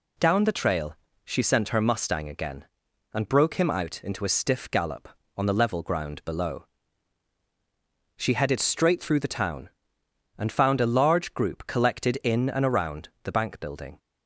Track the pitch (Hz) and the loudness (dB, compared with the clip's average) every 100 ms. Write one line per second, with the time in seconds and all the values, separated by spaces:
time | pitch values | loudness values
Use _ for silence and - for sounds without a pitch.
0 | _ _ 165 190 214 - 113 90 76 - | _ _ 2 4 2 2 0 0 -2 -10
1 | _ _ - - - 123 104 113 110 110 | _ _ -4 -2 2 2 2 2 2 0
2 | - 78 76 73 78 69 - _ _ _ | -2 -4 -4 -6 -8 -8 -16 _ _ _
3 | _ 110 107 139 160 - 175 92 85 - | _ -4 2 4 4 2 0 0 -4 -6
4 | - 98 98 - - 127 - 101 85 65 | -8 -4 -2 -2 0 -2 0 -2 -2 -8
5 | - _ _ - 101 101 117 87 - 82 | -12 _ _ -2 0 2 2 0 -2 -4
6 | 76 76 - 80 85 69 _ _ _ _ | -4 -8 -6 -4 -4 -4 _ _ _ _
7 | _ _ _ _ _ _ _ _ _ _ | _ _ _ _ _ _ _ _ _ _
8 | _ _ - 120 135 131 - - 165 180 | _ _ -2 0 0 0 0 2 2 2
9 | - 147 - - 95 71 - _ _ _ | 0 0 0 -2 -4 -4 -12 _ _ _
10 | _ _ _ - 107 - 135 135 120 123 | _ _ _ -6 -2 2 2 4 2 4
11 | 147 175 - - 101 - - 123 123 - | 4 2 0 -2 -2 -2 -4 2 2 2
12 | 127 127 120 113 127 135 135 117 80 73 | -2 0 0 2 2 0 2 2 0 -6
13 | - _ - 110 110 - 76 71 69 - | -12 _ -2 -2 -2 -6 -10 -8 -12 -14
14 | _ _ | _ _